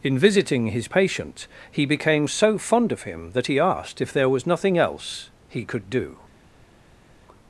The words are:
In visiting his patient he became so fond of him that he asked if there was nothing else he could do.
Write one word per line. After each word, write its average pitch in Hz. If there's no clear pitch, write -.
In 135
visiting 156
his 110
patient 180
he 151
became 147
so 214
fond 226
of -
him 82
that 123
he 139
asked 151
if -
there 135
was 131
nothing 175
else -
he 120
could 98
do. 98